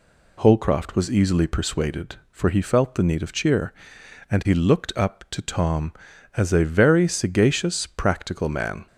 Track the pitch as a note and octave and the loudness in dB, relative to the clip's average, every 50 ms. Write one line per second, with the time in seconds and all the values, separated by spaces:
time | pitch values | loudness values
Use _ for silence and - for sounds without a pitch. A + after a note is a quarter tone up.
0 | _ _ _ _ _ _ _ - - A2+ A2+ A2 - - D2+ D2 E2+ - - G2 | _ _ _ _ _ _ _ 4 6 6 6 6 2 -2 -2 -2 -4 -4 -4 -4
1 | F2+ F2+ A#2+ G2+ G2 F#2+ F#2 E2+ E2 D#2 - - - - - D#2 D2+ D2+ C#2 C#2 | -2 0 2 2 2 2 2 0 0 0 -2 -4 -6 -4 -4 -2 -4 -4 -4 -8
2 | A1+ - - - _ _ _ - - F2+ F2 G2+ F#2 - - B2 C3 - _ - | -12 -12 -16 -20 _ _ _ -2 -2 0 0 0 0 2 0 0 0 0 _ 0
3 | F#2 E2+ D#2+ D#2+ G2 - - - - D#3 C#3 G#2 - F2+ _ - - - - - | 0 0 0 -2 -4 -8 -8 -4 -2 0 0 0 -2 -6 _ -20 -20 -20 -20 -20
4 | - - - - - _ - F#2+ - G2+ F#2 E2+ E2 G2 D3 - - - - B2 | -20 -20 -20 -20 -8 _ -2 -2 2 2 2 2 4 2 2 2 0 -10 -4 -4
5 | G2+ F#2+ - _ - _ - - - - - - F2 E2 D#2+ D#2 D#2 D#2 - - | -4 -4 -4 _ -16 _ -12 -10 -10 -6 -4 -2 -2 0 -2 -2 -4 -6 -10 -14
6 | - - - - - _ _ - G2+ F2 F#2 E2+ E2 D#2 D#2+ F#2+ A2 D3 D#3+ E3+ | -20 -20 -20 -20 -20 _ _ -4 -2 2 2 2 2 2 4 4 4 6 4 4
7 | F3+ E3+ - - - F#2+ F2+ G2+ G#2 C3+ C#3+ - - F3 - - - - _ - | 2 0 -2 -4 -6 -2 2 2 2 2 2 0 -4 -6 -6 -6 -10 -10 _ -2
8 | - G2 F2 - - - F#2 - - D#2 D2+ C2+ A1+ G#1+ G1+ - - _ _ | -2 -2 -2 -2 -6 -10 -6 -4 -4 -4 -4 -4 -6 -6 -8 -12 -16 _ _